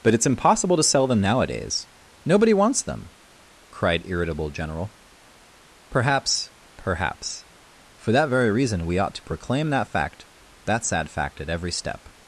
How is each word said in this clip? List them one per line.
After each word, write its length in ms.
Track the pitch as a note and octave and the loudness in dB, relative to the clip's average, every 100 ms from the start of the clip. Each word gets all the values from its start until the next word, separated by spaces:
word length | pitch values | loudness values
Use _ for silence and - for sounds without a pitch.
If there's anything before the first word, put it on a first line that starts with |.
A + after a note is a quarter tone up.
'But 100 | A2+ | 4
it's 120 | E3 | 4
impossible 520 | D3 A#2+ E3 A3 F#3 F3 | 2 4 4 2 2 2
to 60 | |
sell 240 | D3+ C#3+ C3+ | 4 2 2
them 140 | A#2 | 2
nowadays; 680 | G2 B2+ D#2 A#1 G1+ - - - - - | 2 2 0 -4 -6 -6 -8 -20 -20 -10
nobody 280 | C#3+ G3+ A3+ | 2 4 6
wants 280 | G3+ G#3+ - | 4 4 0
them!' 300 | - - - - - - - - - | -4 -8 -10 -20 -20 -20 -20 -20 -20
cried 320 | - F#2+ E2+ | -2 0 0
irritable 440 | F2 F2 E2+ D2+ D#2 | -2 -2 -2 -2 -6
general. 420 | D2 D#2 D#2+ G2 - - - - - - - - - - | -6 -8 -6 -8 -10 -20 -20 -20 -20 -20 -20 -20 -20 -4
'Perhaps... 640 | C3+ B2+ C3+ - - - - - - | 0 2 0 0 -4 -6 -16 -20 -8
perhaps. 680 | - F2 F2 - - - - - - - - - | -4 -2 -2 -4 -12 -12 -18 -20 -20 -20 -20 -8
For 140 | - | 0
that 160 | A#2+ D#3 | 2 2
very 220 | B2+ A#2+ | 2 2
reason 340 | G#2 C3+ F#2+ | 2 0 -2
we 140 | E2 F2+ | -2 -2
ought 160 | G2 | -2
to 80 | - | -6
proclaim 480 | - - - B2+ D#3 | -10 -10 -4 -2 0
that 180 | C3+ - | -2 -2
fact... 380 | F2+ C#2+ - - - - - | -2 -4 -8 -20 -20 -20 -10
that 200 | - A2 | -2 -2
sad 240 | - F2 D#2 | -2 -4 -4
fact 320 | - C#2+ - | -6 -6 -6
at 80 | D2 | -6
every 220 | E2+ F2 | -6 -4
step. 380 | - - - - - | -6 -8 -10 -16 -20